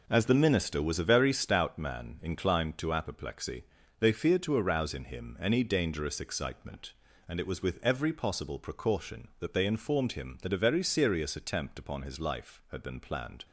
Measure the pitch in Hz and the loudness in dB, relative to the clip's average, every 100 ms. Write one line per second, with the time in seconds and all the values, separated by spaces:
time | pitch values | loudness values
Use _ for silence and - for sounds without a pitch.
0 | - 117 110 143 156 117 - 73 76 82 | 4 2 6 6 8 6 2 0 0 0
1 | 85 120 135 131 - 95 80 - 76 60 | 4 6 6 0 2 2 2 -2 -6 -6
2 | 58 60 82 80 95 85 80 - 80 80 | -10 -8 -6 0 2 2 0 -4 -2 -2
3 | 76 71 - - - 62 - _ _ _ | -4 -10 -10 -8 -10 -10 -12 _ _ _
4 | 113 107 156 180 175 135 92 80 78 69 | 2 4 2 2 2 0 2 0 -2 -6
5 | 62 62 58 60 90 120 117 95 85 73 | -8 -10 -10 -4 2 2 2 2 2 -2
6 | 73 - 69 - 67 - - - - _ | -4 -6 -8 -6 -6 -8 -16 -16 -18 _
7 | _ _ - 85 87 90 95 - 120 131 | _ _ -8 -6 -4 0 -2 0 0 2
8 | 156 160 110 - 71 69 - - 113 98 | -2 -2 -4 -2 -6 -8 -8 -2 0 0
9 | - 57 - - 85 95 98 110 - 147 | -4 -14 -16 -10 -2 0 2 0 0 0
10 | 127 - 65 64 92 92 110 160 180 - | 0 -4 -10 -8 -2 2 4 2 0 2
11 | 131 87 76 - - 92 71 - - 71 | 4 2 0 -6 -4 -4 -4 -10 -8 -8
12 | 67 67 78 62 - - _ 65 65 64 | -8 -4 -4 -4 -8 -20 _ -10 -8 -10
13 | - 69 57 - - | -6 -6 -6 -14 -18